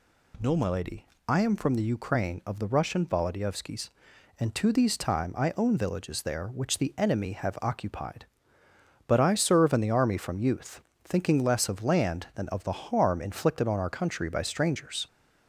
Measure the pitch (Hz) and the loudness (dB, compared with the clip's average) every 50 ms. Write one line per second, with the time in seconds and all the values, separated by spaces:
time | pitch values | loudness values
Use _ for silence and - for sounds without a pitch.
0 | _ _ _ _ _ _ - - 107 127 160 170 120 92 90 92 87 - 98 104 | _ _ _ _ _ _ -10 -4 0 0 2 2 2 2 0 0 -2 -4 -8 -12
1 | _ _ _ _ _ - 127 180 220 233 208 - - 147 127 113 107 110 120 113 | _ _ _ _ _ 0 2 2 4 2 0 2 2 0 2 2 0 0 -2 -2
2 | - - 143 123 98 87 87 113 _ - 101 104 107 98 120 143 165 - - 180 | -2 0 0 0 0 0 -4 -6 _ -8 -6 -4 -4 0 2 0 0 2 0 -2
3 | 175 - - 87 87 90 90 98 101 101 95 - - - 107 - - - _ _ | 0 0 0 0 0 -2 -2 -2 -4 -4 -4 -6 -10 -10 -10 -10 -10 -12 _ _
4 | _ - - - _ _ _ - 117 113 - - - 220 220 247 247 220 - - | _ -20 -20 -20 _ _ _ -4 -4 -4 -2 0 0 2 4 4 4 2 0 -2
5 | - - 98 80 82 90 - - 131 165 - - 220 247 226 143 104 90 90 90 | -2 0 0 0 -2 -4 -2 0 -2 0 0 0 2 2 2 2 0 -2 -2 -6
6 | - - 78 - - - 73 80 87 113 127 127 131 - - - 139 - - - | -8 -8 -10 -6 -4 -4 -4 -4 -6 -6 -6 -6 -4 -4 -2 -2 -2 -4 -2 -2
7 | 202 214 147 107 98 92 101 - - 98 - - - 117 123 - - 104 - - | 0 2 2 0 0 -4 -6 -4 -4 -4 -4 -2 -4 -4 -4 -4 -8 -10 -8 -8
8 | 73 57 - - - _ _ _ _ _ _ _ _ _ _ _ _ _ _ _ | -10 -10 -10 -14 -20 _ _ _ _ _ _ _ _ _ _ _ _ _ _ _
9 | _ - 117 117 135 170 208 208 - - 180 165 165 151 139 117 107 107 110 127 | _ 4 4 6 6 4 4 2 4 6 6 6 8 6 4 2 2 2 4 4
10 | 131 117 98 90 - - 87 95 113 131 117 - - - - - _ _ _ _ | 4 2 2 -2 -4 -6 -4 0 0 0 0 -2 -6 -16 -18 -20 _ _ _ _
11 | _ - - 185 180 - 156 139 123 123 123 117 - - 98 95 107 131 170 180 | _ -2 -2 0 2 4 2 4 4 2 2 2 0 -2 -2 -2 0 0 2 2
12 | 120 90 82 90 - - - - 98 - - 98 - - - - - - 240 233 | 2 0 -2 -4 -8 -10 -8 -8 -6 -4 -6 -4 -4 -4 -6 -6 -6 -2 2 2
13 | 160 98 90 85 - 101 98 - - 160 - - 117 113 107 98 92 90 - - | 4 4 2 0 -2 -6 -8 0 0 0 2 2 -2 0 0 0 -2 -4 -4 -4
14 | 180 170 - - 87 80 - - - - - - 147 170 143 - - - - - | -4 -4 -4 -4 -6 -4 -4 -4 -4 -4 -2 -2 0 0 0 -4 -6 -10 -10 -10
15 | - - _ _ _ _ _ _ _ | -10 -10 _ _ _ _ _ _ _